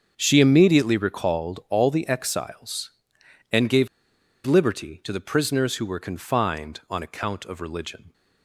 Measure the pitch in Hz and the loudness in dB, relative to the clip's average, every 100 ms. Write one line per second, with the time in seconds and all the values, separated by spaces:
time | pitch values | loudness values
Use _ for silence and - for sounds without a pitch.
0 | _ - - 143 135 143 185 156 113 113 | _ -6 4 6 8 8 8 6 4 0
1 | 98 - 95 82 82 95 _ 104 127 156 | 0 -2 -2 -2 -4 -10 _ 0 2 0
2 | - 127 - - - - - - - _ | -4 -6 -4 -6 -8 -16 -12 -12 -12 _
3 | _ _ _ _ _ 113 120 131 123 _ | _ _ _ _ _ 0 2 0 0 _
4 | _ _ _ _ 131 170 139 - 71 80 | _ _ _ _ 2 2 2 -4 -14 -14
5 | - 95 - 151 147 135 127 - 107 90 | -10 -10 -4 -2 0 -2 -2 -4 -6 -8
6 | - 87 - 127 104 80 76 78 _ 92 | -8 -10 -2 -2 0 -4 -10 -16 _ -10
7 | 80 - 104 95 - 87 82 85 80 - | -10 -8 -8 -8 -12 -12 -10 -10 -12 -16
8 | 85 _ _ _ | -20 _ _ _